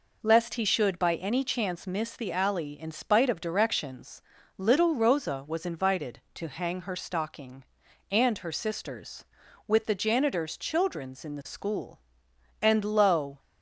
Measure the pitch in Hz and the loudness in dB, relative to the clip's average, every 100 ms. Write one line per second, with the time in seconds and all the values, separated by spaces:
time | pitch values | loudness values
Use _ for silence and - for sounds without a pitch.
0 | _ _ 214 226 226 - 214 - 208 175 | _ _ 6 6 6 -4 0 2 2 2
1 | 175 170 190 247 262 - 202 170 - 190 | 0 2 0 0 0 -2 -2 -2 -4 -4
2 | 226 - 208 170 196 190 147 147 160 - | -4 -4 -4 0 0 0 -4 -6 -10 -10
3 | - 214 262 175 170 180 220 - 135 127 | 2 4 4 0 -2 0 2 0 -6 -12
4 | - - _ - _ - 190 294 339 277 | -16 -20 _ -20 _ -4 2 4 4 4
5 | 226 285 175 135 143 160 175 165 190 190 | 4 4 0 -6 -4 -4 -4 0 0 0
6 | 135 110 _ - 160 - 175 180 175 180 | -4 -10 _ -10 -8 -4 -4 -4 -6 -8
7 | - 175 156 - 131 131 - _ _ _ | -4 -4 -4 -10 -14 -16 -20 _ _ _
8 | _ 208 247 214 170 - 214 - - 117 | _ 0 2 0 -6 -4 -4 -6 -10 -10
9 | - - - _ - - - 220 - 202 | -12 -18 -20 _ -20 -20 0 2 2 0
10 | 220 240 285 190 160 - - 320 381 175 | 2 2 2 0 -4 -8 -2 2 2 0
11 | 131 131 151 147 - - 202 202 107 - | -8 -10 -8 -8 -10 -6 -4 -2 -6 -14
12 | _ _ _ _ _ _ 220 220 202 214 | _ _ _ _ _ _ 2 4 2 4
13 | 202 165 139 139 _ _ | 6 4 0 -10 _ _